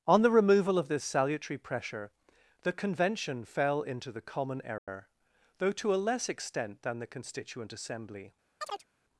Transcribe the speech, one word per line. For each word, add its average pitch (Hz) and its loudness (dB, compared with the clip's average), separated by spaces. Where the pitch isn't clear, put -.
On 202 8
the 233 6
removal 196 6
of 151 -2
this 147 -2
salutary 143 0
pressure, 113 -8
the 180 -2
Convention 180 -2
fell 143 0
into 123 -8
the 110 -8
common 135 -6
error, 101 -10
though 190 0
to 202 0
a 190 2
less 226 -2
extent 113 -6
than 120 -4
the 117 -8
Constituent - -12
Assembly. 104 -12